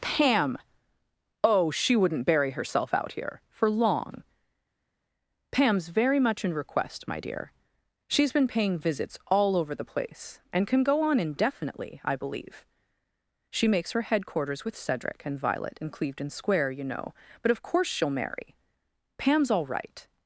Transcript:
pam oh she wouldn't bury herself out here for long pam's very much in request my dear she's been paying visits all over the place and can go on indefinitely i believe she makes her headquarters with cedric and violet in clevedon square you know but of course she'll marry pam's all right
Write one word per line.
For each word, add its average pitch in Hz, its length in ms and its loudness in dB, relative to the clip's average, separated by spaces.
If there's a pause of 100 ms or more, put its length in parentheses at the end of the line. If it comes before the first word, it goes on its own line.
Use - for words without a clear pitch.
pam 196 560 2 (840)
oh 190 280 6
she - 240 2
wouldn't 160 300 2
bury 143 260 2
herself 123 420 -2
out - 200 -2
here - 360 -8
for - 200 2
long 214 540 0 (1300)
pam's 202 380 2
very 254 300 2
much 233 240 2
in 180 100 0
request - 540 -4
my 78 120 -4
dear - 340 -8 (540)
she's 285 260 2
been 277 140 4
paying 196 300 0
visits 156 400 -4 (100)
all 196 280 4
over 147 180 0
the 131 120 -6
place - 560 -8 (100)
and 196 160 0
can 262 160 2
go 285 200 2
on 302 160 2
indefinitely 156 840 -4
i 139 120 0
believe - 500 -10 (840)
she - 180 0
makes 190 240 0
her 233 120 -2
headquarters 147 600 -2
with - 120 -6
cedric - 480 -4
and 139 140 -4
violet - 400 -2
in 156 100 -6
clevedon 143 400 -6
square 151 420 0
you 135 120 -8
know - 300 -6 (280)
but 226 100 2
of 233 100 0
course 349 260 0
she'll - 220 0
marry - 460 -6 (640)
pam's 277 340 4
all 165 160 2
right - 400 -8 (180)